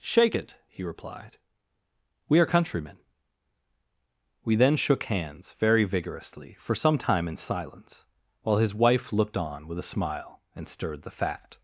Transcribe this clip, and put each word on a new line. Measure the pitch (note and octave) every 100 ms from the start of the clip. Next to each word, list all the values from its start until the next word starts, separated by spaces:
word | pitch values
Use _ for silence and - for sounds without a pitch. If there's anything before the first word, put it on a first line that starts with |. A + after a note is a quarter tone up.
"Shake | - - A#3
it," | G2+ - - _
he | -
replied. | F2+ E2 - G2 A2 _ _ _ _ _ _ _ _ _ _
"We | D#3+
are | E3 E3+
countrymen." | E3+ E2+ D2+ - _ _ _ _ _ _ _ _ _ _ _ _ _ _ -
We | A2
then | C3 D3+
shook | - B2+
hands | - G2 D#2 D2+ - -
very | A2 A2+
vigorously | G2+ F#2 E2 D#2 - - C2 -
for | -
some | A2+ D#3 D3+
time | - F#2 E2+
in | D#2+
silence, | - F#2 D#2 - - - _ _ _ _
while | A2 G#2+
his | A2
wife | G#2+ A#2 B2 -
looked | G#2+ G#2 G2
on | D#2+ D2 D2+
with | E2+
a | -
smile | - E2 D2+ - - _ -
and | D#2+
stirred | - E2+ D2+
the | -
fat. | - E2+ D2+ _ -